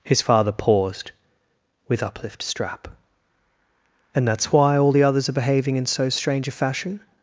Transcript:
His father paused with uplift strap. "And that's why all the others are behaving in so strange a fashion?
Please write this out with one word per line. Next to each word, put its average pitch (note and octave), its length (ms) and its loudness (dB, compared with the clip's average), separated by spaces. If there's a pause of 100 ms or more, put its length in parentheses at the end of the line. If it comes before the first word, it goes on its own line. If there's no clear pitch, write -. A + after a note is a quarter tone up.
His - 180 0
father A2 300 2
paused G2 600 0 (760)
with A#2+ 160 -2
uplift - 380 -10
strap. - 460 -8 (1300)
"And B2+ 140 2
that's A2 240 -2
why C#3+ 260 4
all C#3+ 140 4
the C#3+ 140 4
others C#3 260 0
are C3 40 -6
behaving C3+ 420 0
in C3 100 -2
so C3 240 -2
strange C#3 380 -4
a C#3 40 -6
fashion? F3+ 500 -6 (220)